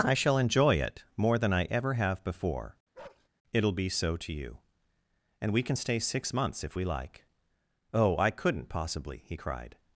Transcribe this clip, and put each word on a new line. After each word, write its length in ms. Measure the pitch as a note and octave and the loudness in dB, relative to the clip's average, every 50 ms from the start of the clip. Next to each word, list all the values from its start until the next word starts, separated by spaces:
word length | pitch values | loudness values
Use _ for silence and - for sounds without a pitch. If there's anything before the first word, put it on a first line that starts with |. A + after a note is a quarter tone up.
| - | 2
I 120 | - C#3 | 2 2
shall 240 | - - D3 C3+ C3+ | 2 4 4 4 4
enjoy 380 | B2+ A2+ - C3 C#3+ D3+ G2+ | 4 4 6 6 6 6 6
it 260 | D2+ C2 G#1+ - - - _ _ | 4 2 -2 -4 -12 -20 _ _
more 220 | - G#2 A2+ A#2 | 0 2 4 4
than 160 | A#2 A#2 G2+ F#2+ | 4 4 2 2
I 120 | F2+ F2 | 2 2
ever 280 | - - A#2+ B2 C3+ C3+ | 0 -2 -2 -2 -2 -2
have 300 | A#2 G#2 F#2+ F#2+ - _ | 0 0 0 -2 -2 _
before; 520 | F#2 E2+ - - F2 C#2+ B1 A1 - - _ _ _ _ - - - _ _ _ _ _ _ _ _ | -6 -6 -2 -2 -2 -2 -2 -6 -10 -14 _ _ _ _ -18 -18 -18 _ _ _ _ _ _ _ _
it'll 200 | - A2+ G#2 G#2 | 0 2 2 2
be 160 | F2+ F2+ F#2+ F#2 | 0 0 -2 -2
so 280 | - - - E2 E2+ | -2 -2 -2 -2 -2
to 160 | E2 - - | -4 -6 -8
you. 280 | D#2 D2 C2+ A#1 A1+ - _ _ _ _ _ _ _ _ _ _ _ _ _ _ _ _ | -8 -8 -8 -10 -12 -18 _ _ _ _ _ _ _ _ _ _ _ _ _ _ _ _
And 100 | - G#2+ | -4 0
we 120 | G2+ A#2+ B2+ | 0 0 2
can 100 | - | 0
stay 260 | C#3 - - - A#2+ A2+ | -2 -2 -2 -2 -2 -2
six 360 | - - - C3+ - - - | -2 -4 -4 -4 -6 -4 -4
months 280 | B2+ C3+ F#2+ - - | -2 -2 -4 -4 -8
if 140 | - C#2+ - | -10 -6 -4
we 100 | F#2 F#2 | -4 -2
like." 400 | F2+ D#2+ C2+ C2 - - - _ _ _ _ _ _ _ _ _ _ _ _ _ _ | -2 -2 -4 -6 -10 -16 -20 _ _ _ _ _ _ _ _ _ _ _ _ _ _
"Oh, 240 | - A2+ A2+ G2 E2+ | 2 4 4 4 4
I 140 | D2+ F#2+ A2 | 4 2 0
couldn't 380 | G#2+ - - F3+ C3 D#2+ - - | 0 0 -2 0 0 0 -6 -6
possibly," 540 | - E2+ D#2 D2+ - D#2+ C2 D2 C2 - _ | -4 -4 -4 -4 -6 -8 -8 -8 -12 -12 _
he 100 | _ - | _ -10
cried. 420 | D2 - D#2 C2 A#1+ A#1+ A1+ - _ _ _ _ | -8 -6 -6 -6 -6 -10 -14 -18 _ _ _ _